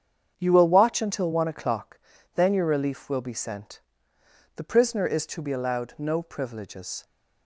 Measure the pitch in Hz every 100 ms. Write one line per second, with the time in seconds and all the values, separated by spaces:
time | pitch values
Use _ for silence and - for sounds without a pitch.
0 | _ _ _ _ 180 180 170 180 233 -
1 | 214 - 175 165 160 151 135 110 - -
2 | _ _ _ - 180 196 165 143 139 131
3 | - 135 127 113 - 101 104 - _ _
4 | _ _ _ _ _ - 151 233 247 214
5 | 180 151 - - 147 131 127 123 120 -
6 | 151 165 165 - 127 113 101 95 90 -
7 | - _ _ _